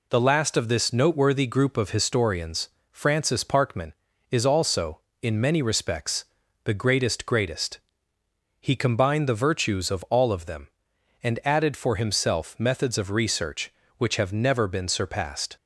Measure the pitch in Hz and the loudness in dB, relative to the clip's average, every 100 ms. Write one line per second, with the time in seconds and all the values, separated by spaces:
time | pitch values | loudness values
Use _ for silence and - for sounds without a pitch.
0 | _ 123 127 147 147 - 113 117 - 120 | _ 2 4 4 2 -2 2 0 2 2
1 | 156 156 139 135 131 127 139 - 104 107 | 2 4 2 2 0 2 2 0 -2 -2
2 | - 131 117 90 82 82 - _ _ - | 0 2 2 0 -4 -8 -10 _ _ -2
3 | 147 151 - 120 - 139 139 - 80 - | 0 0 0 -2 2 2 2 -4 -10 -14
4 | _ _ _ 123 131 151 156 - 82 76 | _ _ _ 0 2 2 2 -2 -4 -8
5 | _ _ 120 107 131 165 117 104 - 82 | _ _ -2 0 2 2 0 -2 -4 -6
6 | - - - _ _ _ - 101 127 131 | -6 -8 -8 _ _ _ -4 0 2 2
7 | 123 - - 117 95 76 - - _ _ | 0 -2 -2 0 0 -6 -8 -10 _ _
8 | _ _ _ _ _ _ - 131 127 117 | _ _ _ _ _ _ -2 0 2 4
9 | 131 151 139 107 139 165 - 98 90 95 | 2 2 0 0 0 0 -2 -2 -2 -4
10 | - 120 127 95 85 78 71 _ _ _ | 0 2 2 0 -6 -12 -14 _ _ _
11 | _ _ 120 113 143 151 156 131 131 104 | _ _ -4 -2 0 2 0 -2 -2 0
12 | 110 - 127 85 - - 117 131 135 113 | 0 0 0 0 -4 -2 -2 0 -2 -2
13 | 95 104 110 - 80 - - _ _ _ | -2 -2 0 -2 -4 -6 -10 _ _ _
14 | 117 - 95 107 127 123 104 95 92 - | -2 0 -2 0 0 2 0 -2 -4 -4
15 | 98 101 78 73 - - | -4 -4 -6 -8 -10 -10